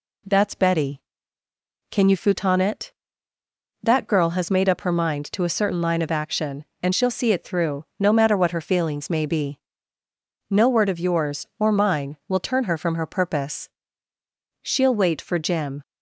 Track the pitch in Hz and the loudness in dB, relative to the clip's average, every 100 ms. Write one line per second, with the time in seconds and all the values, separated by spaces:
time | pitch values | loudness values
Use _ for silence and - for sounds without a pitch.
0 | _ _ - 196 202 - 185 170 139 143 | _ _ 0 0 0 0 2 2 -2 -6
1 | _ _ _ _ _ _ _ _ _ - | _ _ _ _ _ _ _ _ _ 2
2 | 196 190 208 190 196 185 190 - - _ | 4 4 2 0 0 0 0 -4 -14 _
3 | _ _ _ _ _ _ _ _ - 247 | _ _ _ _ _ _ _ _ 0 0
4 | - 196 170 175 175 185 190 180 190 175 | 2 2 2 0 0 2 2 0 0 0
5 | 165 147 147 - 175 - 208 180 165 165 | 0 -2 -6 -4 -4 -2 -2 0 0 -2
6 | 160 156 151 - 147 139 - _ 185 180 | -2 -4 -4 -6 -6 -6 -14 _ -2 0
7 | 247 - 240 190 - 180 160 143 - _ | 0 0 0 0 -2 -2 -2 -4 -10 _
8 | 202 226 220 202 175 175 - 180 160 147 | 2 4 2 2 0 -2 -2 0 0 -4
9 | - 160 151 156 143 127 _ _ _ _ | -4 -2 0 -2 -2 -8 _ _ _ _
10 | _ _ _ _ _ 196 240 240 202 170 | _ _ _ _ _ 2 4 4 0 0
11 | 180 175 147 143 - _ 214 208 208 151 | 0 0 -2 -4 -12 _ 0 2 2 0
12 | 139 156 _ 185 - 254 214 160 170 165 | -4 -10 _ -4 -2 -2 -2 -2 -2 -2
13 | 160 - 180 151 139 - - _ _ _ | -4 -2 -2 -2 -4 -10 -14 _ _ _
14 | _ _ _ _ _ _ - - 262 214 | _ _ _ _ _ _ -6 0 2 2
15 | 185 156 - 175 156 170 143 139 - _ | 0 0 -2 -4 -2 -4 -4 -8 -14 _